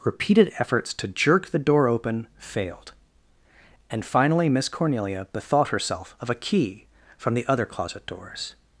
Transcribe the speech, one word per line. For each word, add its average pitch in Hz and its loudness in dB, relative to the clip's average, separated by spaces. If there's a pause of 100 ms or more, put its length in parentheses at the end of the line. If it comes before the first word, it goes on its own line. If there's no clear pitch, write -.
Repeated - 4
efforts - -2
to - -6
jerk 160 2
the 165 -2
door 147 4
open 113 -2 (100)
failed. - -8 (960)
And 113 -4
finally 156 2
Miss 131 2
Cornelia 101 -2
bethought 139 2
herself - -4
of 120 -6
a 120 0
key 113 -2 (300)
from 120 -2
the 117 -2
other 123 0
closet - -8
doors. - -12 (240)